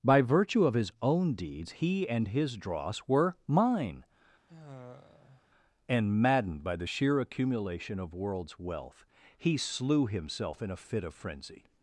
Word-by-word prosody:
By 135 +2 +8
virtue 190 - +5
of 150 - +3
his 115 -6 0
own 155 +2 +3
deeds 80 -3 -9
he 185 +3 -1
and 115 -3 0
his 135 +1 -1
dross 95 - -6
were 165 +7 +4
Mine! 155 - +2 1.8
and 115 -5 +2
maddened 110 - +3
by 90 +3 -3
the 85 0 -7
sheer 140 +8 +2
accumulation 105 -7 -3
of 90 -2 -9
world's 95 -4 -6
wealth, 90 -1 -10 0.3
he 165 -2 +1
slew 140 +1 +1
himself 90 -8 -6
in - - -6
a - - -7
fit - - -5
of - - -9
frenzy. 70 -2 -12
120 Hz, 145 wpm, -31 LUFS, 90-145 Hz, 1.8 s, By